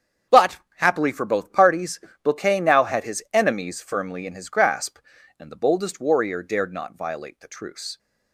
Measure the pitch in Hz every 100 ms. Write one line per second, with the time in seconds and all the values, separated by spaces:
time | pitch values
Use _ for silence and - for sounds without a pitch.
0 | _ _ _ 247 208 - _ _ 170 175
1 | 147 131 113 104 - - 190 165 180 -
2 | - _ 147 147 196 196 165 139 123 123
3 | 117 104 - 220 196 107 90 87 - 104
4 | 92 90 95 92 87 220 165 73 - _
5 | _ _ _ _ 80 71 127 180 196 -
6 | 131 151 107 90 90 107 95 90 78 _
7 | 82 76 73 _ - - 98 - - -
8 | _ _ _